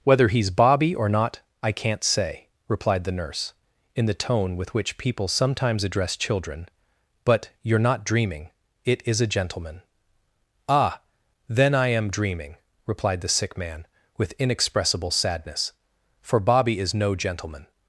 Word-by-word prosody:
"Whether 135 Hz, -3 st, +7 dB
he's 110 Hz, -4 st, +2 dB
Bobby 140 Hz, -, +5 dB
or 105 Hz, -2 st, 0 dB
not 110 Hz, +2 st, 0 dB, 0.2 s
I 110 Hz, -, 0 dB
can't 105 Hz, +1 st, -3 dB
say," -, -, +1 dB, 0.2 s
replied 95 Hz, -2 st, 0 dB
the 95 Hz, -, -4 dB
nurse, 90 Hz, -4 st, -5 dB, 0.4 s
in 115 Hz, -, +1 dB
the 105 Hz, -, 0 dB
tone 100 Hz, -7 st, -1 dB
with 95 Hz, +1 st, -7 dB
which 110 Hz, -4 st, -2 dB
people 120 Hz, -6 st, -3 dB
sometimes 125 Hz, +1 st, +1 dB
address 95 Hz, -1 st, -2 dB
children, 85 Hz, +2 st, -4 dB, 0.6 s
"but -, -, +2 dB
you're 115 Hz, -1 st, +2 dB
not 120 Hz, 0 st, +2 dB
dreaming 105 Hz, -7 st, -1 dB, 0.3 s
it 125 Hz, 0 st, 0 dB
is 115 Hz, -1 st, +1 dB
a 120 Hz, -, +3 dB
gentleman." 90 Hz, -4 st, -5 dB, 0.8 s
"Ah! -, -, +3 dB, 0.5 s
then 135 Hz, +4 st, +4 dB
I 130 Hz, -1 st, +3 dB
am 110 Hz, -3 st, +1 dB
dreaming," 95 Hz, -7 st, -4 dB, 0.3 s
replied 90 Hz, -2 st, -2 dB
the -, -, -7 dB
sick -, -, +1 dB
man, 85 Hz, -2 st, -9 dB, 0.3 s
with -, -, -2 dB
inexpressible 120 Hz, -8 st, +1 dB
sadness, 85 Hz, -3 st, 0 dB, 0.5 s
"for 120 Hz, -, +1 dB
Bobby 120 Hz, 0 st, +3 dB
is 95 Hz, -3 st, -1 dB
no 105 Hz, -2 st, +1 dB
gentleman." 90 Hz, -5 st, -6 dB
105 Hz, 150 wpm, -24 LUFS, 90-120 Hz, 0.8 s, Whether